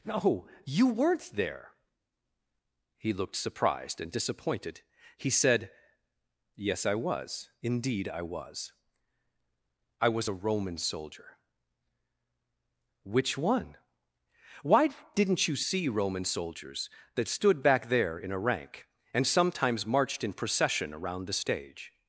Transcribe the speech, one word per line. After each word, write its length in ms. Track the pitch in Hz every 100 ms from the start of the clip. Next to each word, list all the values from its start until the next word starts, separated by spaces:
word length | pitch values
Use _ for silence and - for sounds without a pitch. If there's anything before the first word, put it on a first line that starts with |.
'No, 440 | - 214 202 101 - -
you 220 | - 147 254
weren't 440 | 220 311 359 -
there.' 400 | 104 85 67 - _ _ _ _ _ _ _ _ _ _ _ _ _
He 160 | 110
looked 220 | 95 95
surprised 640 | - 117 - 107 65 65 -
and 100 | 82
disappointed. 680 | 113 - - - 120 85 - _ _ - _
He 120 | 139
said 420 | - 135 117 95 - _ _ _ _ _ _ _
'Yes, 300 | - 101 92
I 100 | 107
was. 540 | 107 160 71 65 - - _
Indeed 460 | 117 120 131 107 90
I 120 | 80
was. 520 | 85 85 71 76 - _ _ _ _ _ _ _ _ _ _ _ _ _
I 100 | 117
was 200 | 113 113
a 120 | 92
Roman 380 | 107 107 98 82
soldier.' 600 | - 82 78 - - - _ _ _ _ _ _ _ _ _ _ _ _ _ _ _ _
'Which 340 | 98 117 131 -
one?' 400 | 165 247 76 73 _ _ _ _ _ _ - -
'Why 280 | 143 220 302 - -
didn't 340 | - 196 180 -
you 80 | 143
see 320 | - 190 160
Roman 380 | 107 98 92 92
soldiers 640 | 101 85 - 69 69 - - - -
that 120 | 110
stood 340 | - 208 160
back 260 | 139 131 117
there 300 | 123 92 82
in 140 | 95
a 60 | 95
rank, 500 | 113 98 69 - - _ _
and 120 | 120 135
sometimes 600 | 185 180 - 127 117 104
marched 380 | 135 131 -
in 100 | 110
procession 600 | - 113 - 147 - 76
around 320 | 78 90 90 92
the 80 |
stage?' 600 | 95 - 92 71 - - _